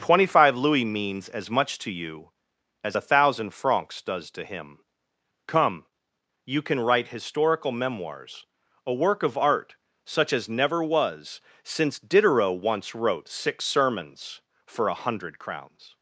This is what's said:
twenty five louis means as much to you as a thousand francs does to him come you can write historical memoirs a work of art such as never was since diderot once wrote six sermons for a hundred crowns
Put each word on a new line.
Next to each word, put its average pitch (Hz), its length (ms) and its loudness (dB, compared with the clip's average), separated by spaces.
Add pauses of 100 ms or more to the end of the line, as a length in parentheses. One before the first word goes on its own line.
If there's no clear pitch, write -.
twenty 180 240 6
five 147 320 6
louis 139 260 2
means 104 460 -4
as 107 220 -10
much 135 260 -2
to - 140 -8
you 82 400 -10 (520)
as 104 140 -4
a - 60 0
thousand 135 500 2
francs 104 500 -2
does 90 300 -8
to - 140 -12
him 76 340 -14 (680)
come 117 400 0 (580)
you 143 180 -4
can 147 160 -2
write 120 300 2
historical 151 640 -2
memoirs 92 760 -8 (400)
a 127 80 -2
work 185 300 0
of 127 120 -2
art 135 380 2 (300)
such - 280 0
as 110 160 -2
never 147 360 0
was 127 560 -2 (240)
since 151 340 -2
diderot 113 640 4
once 104 340 -2
wrote 107 340 -2
six - 380 -6
sermons 101 760 -2 (280)
for 110 200 -2
a 90 60 0
hundred 90 460 -6
crowns - 600 -14